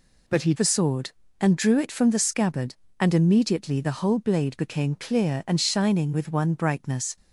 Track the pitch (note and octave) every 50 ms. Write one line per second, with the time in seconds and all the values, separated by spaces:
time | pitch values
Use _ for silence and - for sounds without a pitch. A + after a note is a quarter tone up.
0 | _ _ _ _ _ _ F3+ D#3+ - E3 D3+ - G#3+ - - - F3 D3 C3 C3
1 | C3 - _ _ - - _ _ G3 G3 F3+ D3+ - G#3+ A3+ C#4 D4+ - - -
2 | B3 A#3+ A3 G#3+ - - - - G#3+ F#3 D3+ C3+ B2+ B2 - _ _ - _ _
3 | F#3+ F3+ E3 E3 E3 F3 G3 A3+ A#3 - G3 D#3+ - - C#3 C3+ C#3 D3+ C3+ -
4 | - G3 A3+ A#3 - A3+ F#3+ E3 C#3+ C#3 - - D#3 - - D3+ C#3+ C#3+ D3 _
5 | - - A#3+ A#3+ G#3 D#3+ C3+ C3+ - - F3+ D#3+ - - - G3+ G3 G#3+ G#3 F3
6 | D3+ C#3+ C#3+ D#3 D#3 D#3+ D#3+ D3+ D#3 D#3+ E3 - E3 D#3 D3 C#3+ - C#3+ C3 B2+
7 | - - - _ _ _